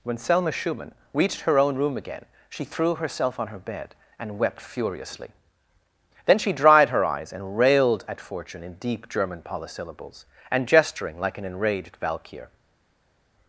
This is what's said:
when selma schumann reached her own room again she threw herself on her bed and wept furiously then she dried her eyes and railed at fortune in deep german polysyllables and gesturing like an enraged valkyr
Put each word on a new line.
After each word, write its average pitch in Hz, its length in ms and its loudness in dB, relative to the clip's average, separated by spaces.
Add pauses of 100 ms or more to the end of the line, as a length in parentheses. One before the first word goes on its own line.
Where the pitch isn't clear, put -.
when 120 140 -4
selma 170 340 0
schumann 123 440 -6 (180)
reached 190 280 0
her 147 180 4
own 139 160 2
room 139 200 -2
again - 300 -10 (240)
she - 160 -8
threw 165 300 -2
herself 139 440 -4
on 113 80 -4
her 104 120 -12
bed 95 340 -10 (260)
and 107 200 -8
wept 110 200 0
furiously 87 720 -8 (960)
then 190 120 6
she 208 160 -2
dried 147 360 8
her 113 160 2
eyes 78 260 -4
and 98 260 -8
railed 127 500 4
at 104 120 -10
fortune 87 440 -12
in 87 120 -12
deep 113 320 -6
german 92 340 -4
polysyllables 80 840 -10 (260)
and 127 160 0
gesturing 101 520 4
like 92 180 -2
an 101 80 -8
enraged 95 520 -4
valkyr 80 520 -8 (1000)